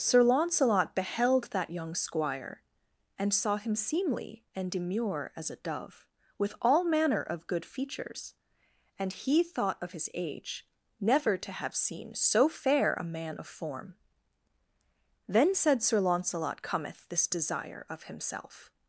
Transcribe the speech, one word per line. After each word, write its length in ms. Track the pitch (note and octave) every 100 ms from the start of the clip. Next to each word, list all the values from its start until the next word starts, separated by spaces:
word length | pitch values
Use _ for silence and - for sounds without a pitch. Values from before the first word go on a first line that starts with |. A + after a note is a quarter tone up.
Sir 200 | - B3
Launcelot 720 | A#3+ C4 E4+ - B3 G3 E3
beheld 560 | - F#3 - B3 C4 -
that 180 | G3 -
young 240 | E3+ E3
squire, 680 | E3+ - D#3+ D3 C3+ G#2+ - _ _ _ _ _ -
and 120 | G3+
saw 260 | G3+ G#3+ G#3
him 180 | A#3
seemly 680 | G#3+ - D#4+ F#4+ A3+ - - _
and 160 | - F#3
demure 600 | F3+ F3 G3 A3+ D#3 C3+
as 160 | - D#3+
a 60 | D3
dove, 500 | E3 D3 - - _ _ _ _
with 160 | G3+ -
all 240 | A#3 D4+
manner 380 | F4 D#4 D#4 F#3+
of 240 | - E3
good 180 | - E3+
features, 720 | - - C4+ - - - - _ _ _ _ _ _ -
and 140 | F#3+
he 320 | - - D4+
thought 320 | E4+ - G3 -
of 140 | F3+
his 140 | E3 -
age 560 | - E3+ - - - _ _ _ _
never 360 | G3+ C#4 B3+ F#3
to 160 | -
have 240 | F#3 C3+ -
seen 380 | - E3 -
so 340 | - - G#3+ D#4
fair 460 | - C4 C#4+ E3+
a 100 | -
man 360 | E3+ E3 D#3+ D3+
of 100 | D#3+
form. 480 | - D#3+ C3 F#3+ - _ _ _ _ _ _ _ _ _ _ _ _ -
Then 260 | G3 D#4+
said 260 | F#4+ D#4 B3+
Sir 200 | - G#3+
Launcelot, 600 | F#3 F3 - E3+ D3+ -
"Cometh 460 | - E3 C#3+ - _
this 220 | F3 -
desire 580 | F3 D#3+ D3+ - - -
of 140 | D#3
himself?" 720 | - - - - - - - _